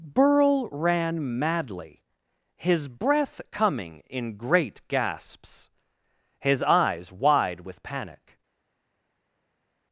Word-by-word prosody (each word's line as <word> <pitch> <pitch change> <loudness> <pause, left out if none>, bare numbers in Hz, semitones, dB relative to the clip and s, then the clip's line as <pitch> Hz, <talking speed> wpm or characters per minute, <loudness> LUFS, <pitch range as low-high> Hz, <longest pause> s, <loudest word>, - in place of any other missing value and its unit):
Burl 280 - +4
ran 165 -4 -1
madly, 120 - -4 0.5
his 170 -4 0
breath 285 - 0
coming 115 - -1
in 120 -5 -6
great 135 - +1
gasps, - - -5 0.7
his 140 -2 +1
eyes 90 +3 +2
wide 95 - +2
with 90 0 -14
panic. - - -10
145 Hz, 85 wpm, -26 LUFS, 105-175 Hz, 0.7 s, Burl